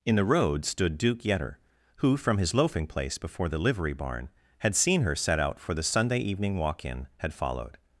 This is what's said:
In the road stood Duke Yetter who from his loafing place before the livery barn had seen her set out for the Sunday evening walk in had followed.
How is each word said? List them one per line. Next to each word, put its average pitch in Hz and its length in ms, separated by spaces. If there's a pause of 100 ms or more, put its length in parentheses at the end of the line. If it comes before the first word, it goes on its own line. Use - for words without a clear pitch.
In 113 100
the 143 100
road 101 400
stood 82 320
Duke 117 220
Yetter 92 360 (460)
who 139 160
from 110 220
his 92 160
loafing 117 320
place 69 320
before - 280
the 78 120
livery 90 340
barn 64 360 (300)
had 104 160
seen 180 280
her 76 120
set 80 240
out 71 200
for - 160
the 80 80
Sunday 120 340
evening 101 400
walk 78 260
in 64 220 (120)
had 80 140
followed. 64 460 (240)